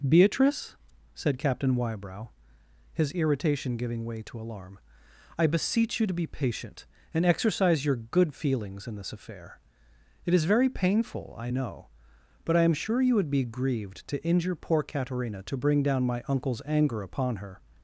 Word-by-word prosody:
'Beatrice,' 195 - +5 0.4
said 145 -6 -1
Captain 135 -2 +1
Wybrow, 110 -3 -5 0.6
his 150 -3 0
irritation 145 -6 0
giving 120 -1 -4
way 115 -1 -6
to 115 - -11
alarm, 100 -4 -11 0.6
'I 165 -1 +4
beseech 220 +10 +1
you 220 - +3
to 185 - -2
be 170 -1 -1
patient, 130 -6 -5 0.3
and 165 - +2
exercise 175 - +3
your 140 -3 +2
good 145 +8 +2
feelings 115 -9 -3
in 115 - -6
this 100 -4 -8
affair. - - -14 0.7
It 175 - 0
is 175 -4 +5
very 230 +8 +5
painful, 210 0 -1
I 120 +1 -5
know, 130 - -4 0.6
but 165 - +3
I 170 - +6
am 165 0 +5
sure 225 - 0
you 255 -2 +4
would 185 -9 +1
be 140 -2 +2
grieved 115 -6 -4
to 140 - -4
injure 175 +1 +2
poor 155 -1 +1
Caterina 125 -8 -4
to 135 +7 -5
bring 145 +2 +3
down 135 -2 +1
my 120 -1 -1
uncle's 130 -3 -1
anger 150 -7 +1
upon 125 +5 -3
her. 95 -1 -13
140 Hz, 170 wpm, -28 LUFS, 120-170 Hz, 0.7 s, I